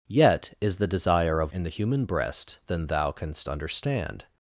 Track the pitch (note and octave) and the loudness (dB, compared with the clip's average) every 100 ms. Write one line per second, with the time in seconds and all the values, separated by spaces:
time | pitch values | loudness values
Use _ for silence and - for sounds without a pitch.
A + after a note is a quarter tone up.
0 | _ A2+ C#3+ E2 - - G#2 F2+ G2+ F#2+ | _ 6 6 6 -4 -4 -2 0 0 0
1 | F#2 E2+ E2 D#2+ D#2 F#2 E2 - G#2 C#3 | 4 4 4 2 0 -2 -6 -2 -2 0
2 | A2+ E2 A#1 - - - - F2 D#2 D2+ | 0 -2 -2 -6 -10 -12 -4 -4 0 0
3 | D2 - D#2+ D2+ - D2+ D2+ - C#3+ C3+ | 0 -2 -8 -6 -8 -6 -4 -2 -2 -2
4 | D#2+ G1+ - _ | -4 -8 -16 _